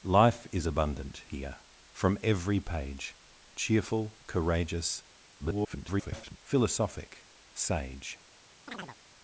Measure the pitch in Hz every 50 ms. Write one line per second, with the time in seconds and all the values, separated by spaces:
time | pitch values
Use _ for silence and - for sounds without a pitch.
0 | - 98 92 101 113 120 113 - - - - 92 76 82 71 78 78 73 69 64
1 | 64 69 65 - - - - 69 67 69 57 - - - - - - - - -
2 | - 92 101 101 - 110 107 92 85 98 104 95 - - 87 78 67 67 69 69
3 | - - - - - - - - - - - - - - 110 110 - - 113 110
4 | 110 107 - - - - - 95 80 85 85 85 87 80 85 85 80 - - -
5 | - - - - - - - - 69 80 95 104 104 - - - - - 95 101
6 | - - - - - - - - - - - 135 117 101 - - 110 95 - -
7 | - - - - - - - - - - - - - - 95 78 67 65 65 67
8 | - - - - - - - - - - - - - - 240 202 170 135 117 -
9 | - - - -